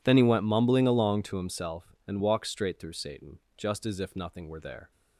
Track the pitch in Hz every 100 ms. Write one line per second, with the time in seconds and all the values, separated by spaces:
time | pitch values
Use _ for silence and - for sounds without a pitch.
0 | - 131 120 113 104 107 120 131 127 120
1 | 104 104 101 95 90 - 85 82 _ _
2 | - 101 104 110 - - 98 87 82 82
3 | 73 69 71 90 _ _ 104 104 113 95
4 | 92 95 87 90 80 80 78 62 - _
5 | _